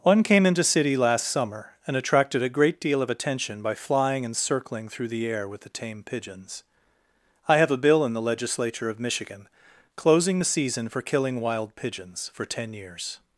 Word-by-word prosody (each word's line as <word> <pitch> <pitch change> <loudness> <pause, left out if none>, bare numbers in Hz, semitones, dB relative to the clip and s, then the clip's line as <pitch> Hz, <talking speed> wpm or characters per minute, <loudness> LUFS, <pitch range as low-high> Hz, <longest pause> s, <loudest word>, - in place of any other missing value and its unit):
One 200 +5 +7
came 200 -3 +6
into 175 -1 +3
city 145 -5 +4
last 120 -2 +2
summer 110 -2 -4
and 145 - -4
attracted 140 0 +2
a 130 - 0
great 150 +5 +2
deal 145 -4 +1
of 125 - -3
attention 125 -5 -4
by 110 0 -3
flying 135 -1 0
and 115 -1 -8
circling 120 -6 -2
through 120 +2 -7
the 115 0 -4
air 110 -3 -4
with 100 +1 -13
the - - -19
tame 110 -3 -10
pigeons. 100 -5 -11 0.8
I 155 - +7
have 160 0 +5
a 135 - +1
bill 150 +3 +5
in 120 - -2
the 115 - -4
Legislature 115 0 -3
of 110 0 -8
Michigan, 100 -4 -5 0.5
closing 175 +4 +4
the 175 - 0
season 125 -8 0
for 130 +3 -6
killing 135 -3 -1
wild 110 -2 -4
pigeons 95 -7 -8
for - - -7
ten 115 -2 -7
years." 95 -4 -10
125 Hz, 195 wpm, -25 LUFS, 110-145 Hz, 0.8 s, One